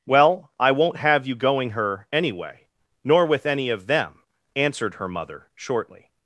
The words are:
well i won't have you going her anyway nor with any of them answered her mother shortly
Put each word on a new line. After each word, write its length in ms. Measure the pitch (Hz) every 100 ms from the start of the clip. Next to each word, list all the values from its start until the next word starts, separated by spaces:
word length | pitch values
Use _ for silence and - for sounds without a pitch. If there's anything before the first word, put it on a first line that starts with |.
well 460 | - 135 151 180 - -
i 120 | 131
won't 260 | 135 170 -
have 300 | 147 147 131
you 80 |
going 360 | 120 131 135 127
her 360 | 110 104 98 -
anyway 560 | 151 170 90 78 - _ _ _ _
nor 220 | 127 170
with 200 | 165 143
any 240 | 147 139 127
of 180 | 107 92
them 360 | 151 85 _ _ _ _
answered 400 | 139 143 - 110
her 120 | - 95
mother 420 | 87 78 73 _
shortly 560 | _ - 120 - 92 _ _